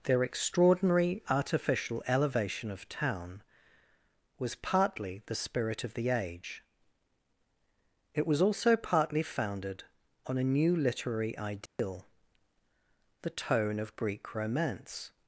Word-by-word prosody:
Their 125 -1 +4
extraordinary 180 - +4
artificial 135 -3 0
elevation 125 -6 +1
of 95 - -11
town 90 +3 -4 1.0
was 125 -2 -3
partly 105 - 0
the 115 - -4
spirit 110 -1 -2
of 120 -3 -6
the 120 +1 -2
age; 95 -8 -3 1.5
it 150 0 +1
was 155 0 +2
also 215 +4 +5
partly 155 -8 +2
founded 100 - -4 0.4
on 130 - -2
a 130 - +1
new 150 +7 +4
literary 120 -5 -1
ideal, 100 -3 -6 1.2
the - - -3
tone 105 -1 0
of 110 0 -7
Greek 105 +1 -5
romance. 120 +8 -3
125 Hz, 110 wpm, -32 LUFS, 105-155 Hz, 1.5 s, also